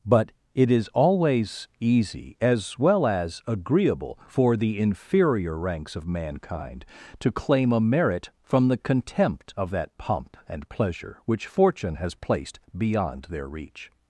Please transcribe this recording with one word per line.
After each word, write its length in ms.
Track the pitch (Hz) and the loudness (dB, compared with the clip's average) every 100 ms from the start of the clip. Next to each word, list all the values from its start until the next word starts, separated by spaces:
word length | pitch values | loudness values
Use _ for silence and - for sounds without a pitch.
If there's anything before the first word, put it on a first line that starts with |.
But 260 | 101 110 110 _ _ | 4 2 2 _ _
it 160 | - 127 | 2 4
is 200 | 120 107 | 4 2
always 760 | 120 156 190 160 127 104 - - _ | 2 2 4 2 0 -2 -8 -16 _
easy, 560 | 117 120 104 - - - | 2 2 2 -6 -16 -2
as 360 | 120 120 101 - | 0 0 -2 0
well 300 | 147 202 131 | 2 2 2
as 340 | 95 85 - - | 0 -2 -6 -6
agreeable, 720 | 107 85 165 175 78 69 - - | -6 0 2 2 0 -6 -12 -6
for 300 | - 123 113 | 2 2 2
the 220 | 113 104 | 0 0
inferior 800 | 107 98 - 190 170 113 85 80 | 0 0 0 2 4 2 -2 -4
ranks 380 | 90 82 76 | -4 -4 -8
of 120 | - 82 | -10 -6
mankind 800 | 87 80 73 - 82 65 64 - - - - | -4 -4 -8 -10 -10 -10 -14 -18 -20 -20 -2
to 120 | 127 | -2
claim 400 | - - 135 127 | -2 0 2 4
a 100 | 117 | 4
merit 500 | 110 143 147 90 - _ | 4 4 2 -2 -6 _
from 280 | _ 131 127 | _ 2 4
the 80 | 127 | 2
contempt 760 | - 131 - - 175 82 - | 0 -2 0 0 0 0 -10
of 180 | - 92 | -6 -4
that 260 | 90 76 - | -2 -4 -8
pomp 400 | - 90 - - - | -4 -4 -4 -20 -12
and 220 | 80 - | -12 -10
pleasure 480 | - 101 85 - - - | -2 -2 -2 -14 -10 -4
which 220 | 113 - | -2 -2
fortune 480 | - 190 - 95 76 | 2 2 2 -8 -4
has 180 | 87 | -6
placed 460 | - - 90 67 - _ 90 | -8 -2 -2 -2 -18 _ -4
beyond 480 | 110 107 85 67 67 | 0 0 -2 -6 -10
their 180 | 82 69 | -8 -8
reach. 420 | 78 73 - - _ | -10 -14 -16 -20 _